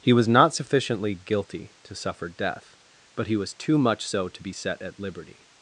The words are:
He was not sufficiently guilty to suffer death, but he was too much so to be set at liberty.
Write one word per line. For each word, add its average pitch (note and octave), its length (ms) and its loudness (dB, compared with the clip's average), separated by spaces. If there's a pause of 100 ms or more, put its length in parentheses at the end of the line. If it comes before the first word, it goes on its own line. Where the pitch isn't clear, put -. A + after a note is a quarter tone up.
He B2 120 6
was A#2 140 6
not C3 280 6
sufficiently G#2+ 600 -2
guilty F#2 680 -6
to - 120 -18
suffer F2+ 360 -8
death, - 440 -8 (400)
but A2+ 120 -4
he G#2+ 100 0
was G2 160 -4
too - 240 0
much A#2+ 300 2
so F#2 240 -4
to - 120 -20
be F#2 120 -10
set F2+ 280 -6
at F#2 200 -14
liberty. F2+ 480 -12 (140)